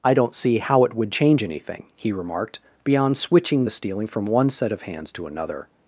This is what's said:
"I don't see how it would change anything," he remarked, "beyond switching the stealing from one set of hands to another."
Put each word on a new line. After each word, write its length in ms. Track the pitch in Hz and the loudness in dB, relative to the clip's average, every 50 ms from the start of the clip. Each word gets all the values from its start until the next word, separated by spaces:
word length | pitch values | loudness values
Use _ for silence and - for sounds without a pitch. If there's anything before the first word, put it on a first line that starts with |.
| - | 2
"I 100 | 127 131 | 4 4
don't 220 | 131 123 117 - | 4 2 0 -2
see 240 | - - 127 117 110 | -2 0 0 0 0
how 240 | - - 139 131 127 | 0 2 4 4 4
it 100 | 123 113 | 2 2
would 180 | 113 113 107 | -4 -4 -4
change 320 | - - 135 151 156 139 110 | -2 2 4 4 4 4 2
anything," 420 | 85 80 71 _ - 90 - - _ _ _ | -4 -6 -8 _ -10 -12 -12 -16 _ _ _
he 120 | - 113 | -4 -4
remarked, 480 | 101 95 87 87 82 87 104 - - - _ _ _ _ _ | -4 -4 -6 -6 -6 -6 -6 -6 -10 -20 _ _ _ _ _
"beyond 340 | 143 139 135 135 135 139 | 2 2 4 4 2 2
switching 480 | - - - 175 175 175 - 151 135 | 0 2 4 4 4 4 4 0 2
the 80 | 127 107 | 2 0
stealing 360 | - - - 101 95 101 110 | -2 -4 -4 -6 -6 -6 -6
from 180 | 107 - 113 101 | -4 -4 -4 -2
one 240 | 104 113 123 131 135 | 2 2 4 4 2
set 240 | 131 - 123 107 | 2 0 -2 -4
of 100 | 104 95 | -4 -6
hands 280 | - 101 85 80 80 - | -8 -10 -10 -10 -12 -12
to 140 | - - 85 | -12 -12 -12
another." 420 | 76 76 80 80 80 78 69 - _ _ _ _ | -10 -8 -8 -8 -6 -8 -10 -12 _ _ _ _